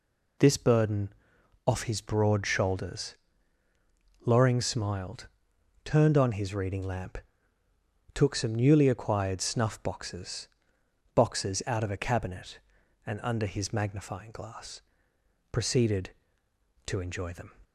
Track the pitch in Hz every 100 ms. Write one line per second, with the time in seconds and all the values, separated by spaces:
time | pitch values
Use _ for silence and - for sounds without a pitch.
0 | _ _ _ _ 143 - 131 117 107 104
1 | 101 _ _ _ _ _ - 113 - 104
2 | - 107 107 104 101 - 95 92 92 -
3 | - - _ _ _ _ _ _ _ _
4 | _ _ - 117 131 123 - 117 104 98
5 | 92 - - _ _ _ _ _ - 151
6 | 156 147 127 101 95 101 95 95 95 92
7 | 90 - _ _ _ _ _ _ _ _
8 | - - 143 - 117 113 131 156 135 120
9 | - 104 95 95 - 127 110 - 98 -
10 | - 90 90 - - _ _ _ _ _
11 | _ - 117 - 101 98 - 113 107 98
12 | - 120 95 90 - - _ _ _ _
13 | - 104 123 117 107 104 95 113 104 95
14 | - 98 110 - 104 - - - _ _
15 | _ _ _ _ _ - - 127 113 98
16 | 92 _ _ _ _ _ _ _ - 101
17 | 90 95 87 85 - _ _